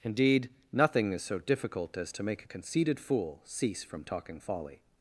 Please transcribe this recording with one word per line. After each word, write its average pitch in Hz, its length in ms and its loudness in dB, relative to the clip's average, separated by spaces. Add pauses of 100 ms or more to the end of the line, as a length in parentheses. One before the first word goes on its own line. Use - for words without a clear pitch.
Indeed, 131 460 4 (220)
nothing 117 420 4
is 87 100 -4
so 98 160 -4
difficult 95 580 -2
as 87 160 -6
to 104 100 -6
make 104 200 -4
a - 40 -20
conceited 156 540 -2
fool 85 440 -2
cease - 400 -4
from 80 200 -10
talking 85 360 -6
folly. 78 440 -6 (200)